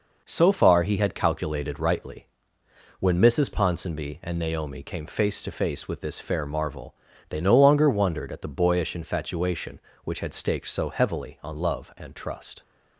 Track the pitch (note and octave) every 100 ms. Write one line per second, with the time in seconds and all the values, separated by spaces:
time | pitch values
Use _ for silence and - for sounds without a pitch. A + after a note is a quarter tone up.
0 | _ _ - - F3 G3 G2+ F2 E2+ G2
1 | G2+ - F2 D#2 F2+ D2 C#2+ C#2 E2 -
2 | - - _ _ _ _ _ _ - _
3 | F#2 F2 A#2 C3 C#3+ - F#2+ F2 F2+ D#2
4 | D2 D2 E2+ E2+ E2 D#2+ D2+ C#2+ - E2+
5 | D#2 - G#2 - - - F2+ D2 - E2+
6 | D2+ - - E2+ D2 D2+ D2+ C#2+ B1+ _
7 | _ _ _ D#2 F2+ B2 C#3 D3 D3+ G#2
8 | G2 D2+ C2+ D#2+ - C#2 F2 F2 E2+ F2
9 | D#2+ E2 - E2+ F2+ F2 - - _ _
10 | - E2+ D#2+ - - D#2 - - D#2 -
11 | B2 D#2+ C2+ - D#2 D2+ E2+ C2 - -
12 | C#2+ - - - - - _ _ _